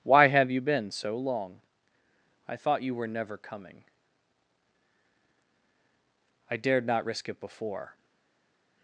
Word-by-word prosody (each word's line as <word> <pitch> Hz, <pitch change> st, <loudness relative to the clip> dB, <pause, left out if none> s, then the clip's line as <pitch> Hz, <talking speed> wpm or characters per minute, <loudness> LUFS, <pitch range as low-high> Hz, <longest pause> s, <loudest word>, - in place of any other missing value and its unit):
"Why 145 Hz, +2 st, +10 dB
have 135 Hz, -2 st, +5 dB
you 130 Hz, 0 st, 0 dB
been 130 Hz, -7 st, -1 dB
so 105 Hz, +3 st, -5 dB
long? 125 Hz, -8 st, -5 dB, 0.9 s
I -, -, -7 dB
thought 150 Hz, -, 0 dB
you 130 Hz, -1 st, -4 dB
were 120 Hz, -1 st, -5 dB
never 110 Hz, -2 st, -7 dB
coming." 100 Hz, -2 st, -16 dB, 2.7 s
"I 120 Hz, -, -2 dB
dared 130 Hz, +1 st, +1 dB
not 115 Hz, -2 st, -1 dB
risk 115 Hz, -1 st, -6 dB
it -, -, -8 dB
before. -, -, -10 dB
120 Hz, 120 wpm, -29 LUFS, 110-130 Hz, 2.7 s, Why